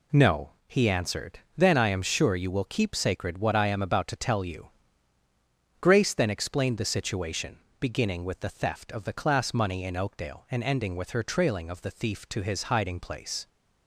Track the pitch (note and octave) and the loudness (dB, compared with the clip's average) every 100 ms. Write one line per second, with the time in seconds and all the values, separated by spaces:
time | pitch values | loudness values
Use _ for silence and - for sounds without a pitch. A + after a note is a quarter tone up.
0 | _ C#3+ B2 D2+ C#2+ _ _ C#3 A#2 F2+ | _ 8 8 6 -6 _ _ 2 2 2
1 | F2+ - - - _ - F#3 D3 A2 F#2+ | -2 -6 -8 -16 _ 2 4 6 4 2
2 | F#2+ - C#3+ F2+ F#2 F#2+ F#2+ - G#3+ - | -2 2 2 2 0 -2 -2 0 0 0
3 | A2+ F#2 F#2 F2 A2 G#2+ G#2 G2+ F#2+ G2+ | 0 0 -4 -2 2 2 2 0 0 0
4 | F2 - - G#2+ F2+ E2 - _ _ _ | -2 -6 -2 -2 -2 -8 -16 _ _ _
5 | _ _ _ _ _ _ _ _ E3+ G3+ | _ _ _ _ _ _ _ _ 6 6
6 | G3+ - A2+ G#2 - C#3+ C3 A2 - - | 4 2 0 0 -2 0 0 0 -2 -2
7 | - F#2+ E2+ - - - _ _ C3+ A2+ | -4 -6 -4 -6 -8 -14 _ _ -4 0
8 | A2 F2 F2+ F2 F#2+ - F#2+ D#2+ - A#2 | 0 -2 -4 -6 -8 -4 -6 -6 -12 -10
9 | G#2+ - D#3 C#3 - A#2+ G#2 F#2 F#2 F2+ | -8 -4 0 0 0 0 0 -2 -4 -4
10 | G2+ - D2 - _ B2 A2+ C3+ G#2 F2+ | -4 -6 -10 -10 _ -4 -2 -2 -2 -4
11 | F2+ A#2+ - - F3 G2 E2 F2+ G2 - | -4 -4 -2 0 0 0 -6 -8 -10 -6
12 | A#2 G2 - A#2+ G2+ F#2+ - A#2+ F#2 F2 | -6 -6 -8 -6 -4 -4 -2 -2 0 -6
13 | - - - - - _ _ _ | -8 -12 -8 -10 -12 _ _ _